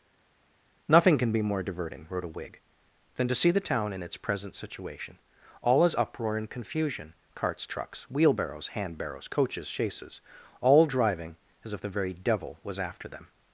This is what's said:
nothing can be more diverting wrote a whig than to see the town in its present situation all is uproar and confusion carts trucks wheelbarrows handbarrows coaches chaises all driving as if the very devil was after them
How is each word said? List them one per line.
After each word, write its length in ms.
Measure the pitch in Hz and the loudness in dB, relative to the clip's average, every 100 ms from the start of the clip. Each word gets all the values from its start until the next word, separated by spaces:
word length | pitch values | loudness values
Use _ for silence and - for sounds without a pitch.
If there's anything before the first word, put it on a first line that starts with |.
| _ _ _ _ _ _ _ _ - | _ _ _ _ _ _ _ _ 6
nothing 280 | 160 185 143 | 8 8 4
can 140 | 120 | 4
be 120 | 110 | 2
more 200 | 104 98 | 2 0
diverting 460 | 92 87 82 71 80 | -2 -4 -6 -8 -6
wrote 140 | 92 | -6
a 40 | 87 | -4
whig 320 | 82 - - _ _ _ _ _ | -8 -12 -16 _ _ _ _ _
than 140 | - 120 | -4 0
to 80 | 123 | 2
see 160 | 170 | 2
the 80 | 185 | 2
town 320 | - 127 104 | 0 -2 0
in 100 | 95 | -4
its 140 | 87 - | -8 -8
present 400 | - 101 98 - | -4 -4 -4 -10
situation 640 | 104 - 90 76 - 92 _ _ - - | -10 -8 -10 -10 -14 -16 _ _ -20 -4
all 220 | 120 135 | 2 4
is 100 | 170 | 4
uproar 460 | 120 110 - 113 110 | 2 -2 -2 -2 -2
and 120 | 107 | -4
confusion 680 | 123 117 156 156 - 78 - _ | -8 -6 -2 -2 -4 -12 -18 _
carts 320 | - 90 85 - | -4 -4 -2 -6
trucks 440 | - - - - | -6 -6 -10 -6
wheelbarrows 600 | 131 156 101 80 76 - | 4 4 4 -2 -4 -8
handbarrows 600 | 107 92 80 78 69 - | -6 -6 -4 -6 -8 -4
coaches 380 | - 80 - 76 | 0 0 -2 -6
chaises 540 | - 110 - - - - - - - | -2 -2 -2 -10 -16 -18 -20 -20 0
all 240 | 120 147 160 | 6 8 6
driving 500 | 131 110 85 82 82 _ _ 113 | 4 2 0 -6 -12 _ _ -8
as 80 | |
if 80 | 101 | -6
the 80 | 104 | -4
very 240 | 95 95 | -2 -2
devil 480 | 87 95 110 76 71 | -2 0 0 -2 -10
was 160 | 101 95 | -8 -6
after 300 | 90 - 85 | -6 -8 -12
them 180 | - 87 _ _ | -14 -16 _ _